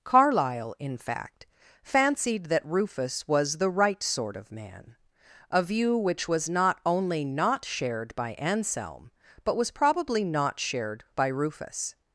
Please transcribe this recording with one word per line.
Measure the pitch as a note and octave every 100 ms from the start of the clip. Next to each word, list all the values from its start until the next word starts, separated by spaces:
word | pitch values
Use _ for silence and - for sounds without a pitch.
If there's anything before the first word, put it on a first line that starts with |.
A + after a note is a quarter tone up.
Carlyle, | - B3+ C#4+ A3+ C3 A#2+ A2+ -
in | C#3 B2+
fact, | - A2 G2+ _ - _ - _
fancied | - C4+ C#4 C#4+ A#3+ A3
that | D#3 D#3+
Rufus | D3+ F3+ G#3 - B2+ - -
was | D3 D3 D#3
the | F#3+
right | F3+ G3+ G3
sort | - - G#2+
of | G2 G#2
man; | A2 G#2 F#2 - - _ _ _ - _
a | F3+
view | F3 A3 A#3 A#3
which | G3 F3 -
was | E3 D#3
not | F3+ F#3 -
only | E3+ F3+ F#3 D#3+
not | C#3+ C3+ F#3+ C4
shared | - - B2+ A2+ A2+
by | - A#2
Anselm, | - D3+ G#3 G#3 - F#2 B1+ - _ _ -
but | - G3
was | A#3
probably | - C#4+ D#4+ D4 A3+
not | F#3+ D3+ C#3+ -
shared | - B2+ G#2+ G#2+ - -
by | C3+
Rufus. | C3 D3+ - - - - _ _